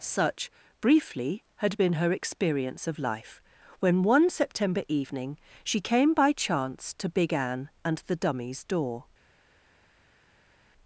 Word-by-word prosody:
Such, - - -1 0.3
briefly, 215 - +2
had 205 -2 -1
been 185 -4 +3
her 170 +2 +2
experience 145 -8 -2
of 160 -2 -4
life, 110 -5 -6 0.4
when 185 0 +4
one 280 - +7
September 205 - -1
evening 140 -1 -4 0.3
she 220 - +1
came 255 - +4
by 285 -3 +6
chance 130 - -2
to 190 - -4
Big 170 -1 +1
Anne 130 -1 -2 0.2
and 160 -1 -1
the 180 - 0
Dummy's 130 -7 -3
door. 130 -10 -4
170 Hz, 125 wpm, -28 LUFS, 135-205 Hz, 0.4 s, one